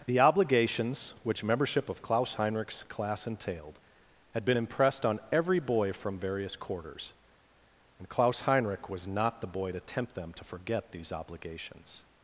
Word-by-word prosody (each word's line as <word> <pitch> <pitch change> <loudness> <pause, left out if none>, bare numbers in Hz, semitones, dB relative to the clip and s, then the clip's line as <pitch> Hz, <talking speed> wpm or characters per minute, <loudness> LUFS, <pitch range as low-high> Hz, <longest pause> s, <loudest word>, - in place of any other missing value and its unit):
The 125 +1 +3
obligations 130 - +5
which 110 -2 -2
membership 130 +5 +2
of - - -7
Klaus 115 +2 +1
Heinrich's 110 0 -2
class 105 +1 -4
entailed 85 -9 -7 0.5
had 115 - -2
been 125 +3 +4
impressed 135 +3 +2
on 110 -2 +2
every 175 +3 +4
boy 110 - +1
from 95 0 -6
various 95 +1 -4
quarters, - - -8 0.9
and 90 - -16
Klaus 120 -1 +3
Heinrich 125 -8 +2
was 95 -2 -7
not 110 +4 -1
the - - -6
boy 95 +1 -4
to 90 - -6
tempt 125 -1 -5
them 85 -3 -9
to - - -14
forget 100 +4 -5
these 85 -3 -9
obligations. 80 0 -10
110 Hz, 155 wpm, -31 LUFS, 95-125 Hz, 0.9 s, obligations